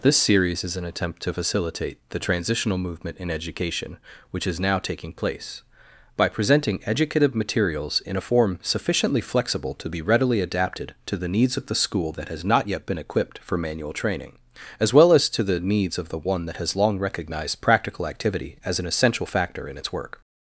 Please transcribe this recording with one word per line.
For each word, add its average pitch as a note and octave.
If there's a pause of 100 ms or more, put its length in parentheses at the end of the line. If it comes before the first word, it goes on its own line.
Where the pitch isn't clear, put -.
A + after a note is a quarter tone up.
This C#3
series F2+
is F2+
an F2
attempt E2+
to F2
facilitate E2+ (120)
the -
transitional F#2
movement E2+
in F2
education E2 (340)
which -
is E2
now G2
taking E2
place - (520)
by F#2+
presenting A2+
educative C#3+
materials F#2
in F#2+
a F#2+
form G#2+
sufficiently -
flexible E2+
to -
be E2
readily A#2
adapted F2+ (140)
to G2+
the F2
needs A#2
of -
the -
school E2
that D2
has E2
not A2+
yet F#2
been E2+
equipped -
for -
manual D#2+
training, D2+ (460)
as G#2+
well E3+
as D3
to -
the F#2
needs G2
of E2+
the E2
one F2+
that D#2+
has F2
long G2+
recognized D#2+
practical A2
activity -
as F#2+
an F2+
essential A#2
factor F2
in C#2
its -
work. - (200)